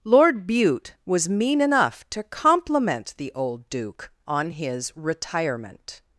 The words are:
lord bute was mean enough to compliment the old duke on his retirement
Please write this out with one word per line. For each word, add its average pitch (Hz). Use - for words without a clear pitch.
lord 240
bute 214
was 175
mean 240
enough 269
to 214
compliment 294
the 139
old 123
duke 113
on 151
his 135
retirement 156